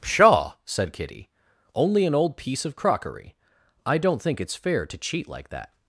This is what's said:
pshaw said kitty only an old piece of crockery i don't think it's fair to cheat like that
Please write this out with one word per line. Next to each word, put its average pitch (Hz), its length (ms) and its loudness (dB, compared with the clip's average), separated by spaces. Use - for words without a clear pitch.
pshaw - 540 4
said 92 280 -4
kitty - 360 -10
only 196 320 2
an 151 80 2
old 151 240 2
piece - 260 -6
of 147 100 -6
crockery - 640 -4
i 147 120 0
don't 165 240 2
think 156 180 -2
it's - 160 -6
fair 143 300 -2
to - 100 -14
cheat - 320 -8
like 65 220 -14
that - 240 -12